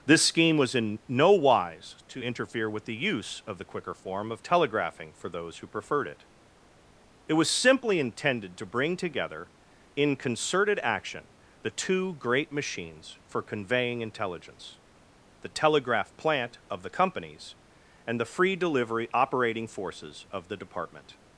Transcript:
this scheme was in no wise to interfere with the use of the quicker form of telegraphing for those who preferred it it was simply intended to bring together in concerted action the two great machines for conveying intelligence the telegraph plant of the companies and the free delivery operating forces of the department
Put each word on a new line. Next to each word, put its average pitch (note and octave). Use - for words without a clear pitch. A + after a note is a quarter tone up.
this D3
scheme E3
was C3
in A2
no C#3+
wise A2
to C3
interfere A2+
with G#2+
the A2+
use C#3
of G2
the F#2
quicker F#2
form G2+
of A2
telegraphing G#2
for -
those E2+
who G2+
preferred C3
it -
it D#3
was D#3
simply A#3+
intended A#2
to A2
bring C3+
together F2
in C#3+
concerted F#3
action F#2
the A2
two F#3
great C3
machines E2+
for -
conveying A#2+
intelligence G2+
the -
telegraph B2
plant C#3
of F#2
the F#2
companies F2+
and A#2
the A#2
free F#3+
delivery B2
operating A#2
forces F2
of F2+
the G#2
department E2+